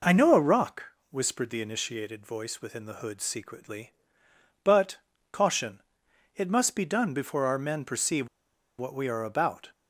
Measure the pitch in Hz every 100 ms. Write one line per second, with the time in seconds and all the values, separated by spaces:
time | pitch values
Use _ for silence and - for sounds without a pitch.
0 | 175 185 311 247 143 233 - - - _
1 | _ 135 127 - 117 113 107 110 - 117
2 | 107 110 101 113 110 - 113 117 107 107
3 | 117 101 - 117 - - - 107 117 _
4 | _ _ _ _ _ _ - 202 190 -
5 | _ _ _ - 196 - 117 98 _ _
6 | _ _ _ - 185 233 247 - 170 233
7 | 226 135 127 147 131 135 143 151 135 123
8 | - 156 120 _ _ _ _ - 127 135
9 | 135 113 110 120 160 87 - _